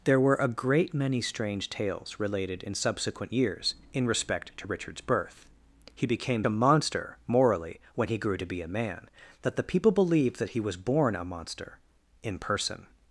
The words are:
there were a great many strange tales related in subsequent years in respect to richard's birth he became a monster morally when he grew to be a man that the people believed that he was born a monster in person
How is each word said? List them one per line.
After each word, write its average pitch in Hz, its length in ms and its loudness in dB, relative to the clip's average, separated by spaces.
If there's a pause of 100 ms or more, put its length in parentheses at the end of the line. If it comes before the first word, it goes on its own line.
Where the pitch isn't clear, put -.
there 135 160 6
were 139 160 6
a 139 120 0
great 131 480 0
many 135 260 0
strange 104 480 -4
tales - 500 -6
related 95 440 -4
in 101 100 -8
subsequent - 580 -4
years 110 440 0 (180)
in 127 140 0
respect - 500 -2
to - 100 -12
richard's - 360 -8
birth - 440 -2 (480)
he - 120 -2
became 117 400 0
a 117 60 4
monster 120 760 2
morally 107 540 2 (160)
when 110 140 0
he 113 80 0
grew 101 180 0
to 92 100 -6
be 90 140 -6
a 82 80 -8
man 101 400 -6 (340)
that - 140 -2
the - 80 0
people 185 280 4
believed 165 480 4
that 110 100 -2
he 120 100 -2
was 104 160 -2
born 123 400 2
a 87 80 -4
monster - 560 -10 (420)
in 95 160 -4
person - 480 -4 (240)